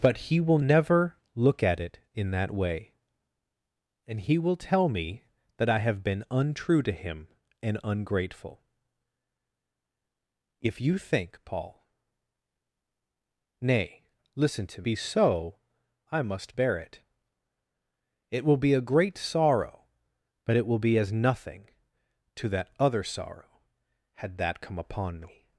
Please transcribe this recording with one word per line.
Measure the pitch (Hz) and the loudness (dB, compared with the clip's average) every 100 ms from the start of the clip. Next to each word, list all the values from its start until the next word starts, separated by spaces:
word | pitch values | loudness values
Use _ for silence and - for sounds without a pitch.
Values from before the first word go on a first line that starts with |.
"But | 127 117 - | 4 2 0
he | 165 | 0
will | 165 156 | 4 2
never | 135 156 156 175 175 _ _ 117 | 6 4 6 2 2 _ _ 2
look | 123 - | 2 4
at | 98 87 | 0 0
it | 85 - _ | -6 -12 _
in | - 98 | -6 -2
that | 92 95 | -2 -2
way; | 101 90 80 - _ _ _ _ _ _ _ _ _ _ _ - | -2 -2 -4 -10 _ _ _ _ _ _ _ _ _ _ _ -10
and | 110 | -8
he | 92 165 | 0 2
will | 165 180 | 2 -2
tell | - 190 180 | 0 2 4
me | 101 80 110 _ _ _ _ | 0 -4 -8 _ _ _ _
that | 113 | 2
I | 110 | 2
have | 113 101 | 2 0
been | 101 98 - | -2 -4 -2
untrue | 127 143 147 - 165 | 0 0 -2 2 2
to | 113 | 2
him | 92 90 78 95 _ _ _ | -4 -8 -10 -14 _ _ _
and | 110 107 | -4 -4
ungrateful." | 107 104 101 98 92 - - - _ _ _ _ _ _ _ _ _ _ _ _ _ _ _ _ _ _ _ _ | -2 -4 0 -2 -2 -8 -16 -18 _ _ _ _ _ _ _ _ _ _ _ _ _ _ _ _ _ _ _ _
"If | 113 - | -4 -2
you | 127 190 | -2 -2
think, | - 135 87 - | -2 -2 -2 -14
Paul" | - 90 90 _ _ _ _ _ _ _ _ _ _ _ _ _ _ _ _ _ _ _ | -10 -8 -8 _ _ _ _ _ _ _ _ _ _ _ _ _ _ _ _ _ _ _
"Nay; | 127 120 87 - _ _ _ - | 0 0 0 -10 _ _ _ -2
listen | 143 - 95 | -2 -2 -8
to | - | -6
be | 95 | -4
so | 110 - 214 180 87 82 - _ _ _ _ _ | -4 -2 2 4 2 -4 -12 _ _ _ _ _
I | 156 | -6
must | 117 95 - - | -4 -6 -8 -2
bear | 127 87 | 0 -2
it. | 82 - _ _ _ _ _ _ _ _ _ _ _ _ _ | -6 -20 _ _ _ _ _ _ _ _ _ _ _ _ _
It | 123 | -2
will | 147 143 | 2 4
be | 143 | 4
a | 135 | 2
great | 120 143 196 - | 2 2 2 -4
sorrow, | - 160 156 120 - - _ _ _ _ _ _ | -4 2 4 2 -2 -10 _ _ _ _ _ _
but | - 117 | 0 0
it | 113 | 2
will | 113 | 0
be | 113 113 | 2 2
as | 98 | 2
nothing | 113 123 123 - 95 98 _ _ _ _ _ _ | 0 0 0 -10 -18 -20 _ _ _ _ _ _
to | - 110 | -8 -4
that | 95 92 - | -4 -4 -2
other | 139 113 | 0 0
sorrow, | 90 - 87 87 _ _ _ _ _ _ _ | -6 -10 -12 -14 _ _ _ _ _ _ _
had | - 101 92 | -12 -12 -4
that | 85 - | -4 -4
come | - 87 | -8 -8
upon | - - 92 85 | -8 -6 -6 -8
me. | - - _ | -14 -20 _